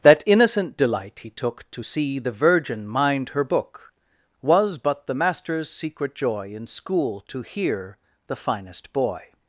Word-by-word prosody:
That 150 +1 +9
innocent 210 -3 +5
delight 115 -6 -1
he 115 - -13
took 120 +2 -6
To 120 - -8
see 135 +2 +1
the 125 -1 -4
virgin 115 -4 +2
mind 135 +2 0
her 145 0 -1
book, 130 - -4 0.5
Was 175 +5 +3
but 145 0 -3
the - - -2
master's 160 +1 -1
secret 145 -3 -2
joy 100 -1 -4
In 110 +2 -11
school 155 - +1
to 130 - -6
hear 100 - -5 0.3
the - - -5
finest 95 -3 -5
boy. - - -3
140 Hz, 160 wpm, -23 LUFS, 115-160 Hz, 0.5 s, That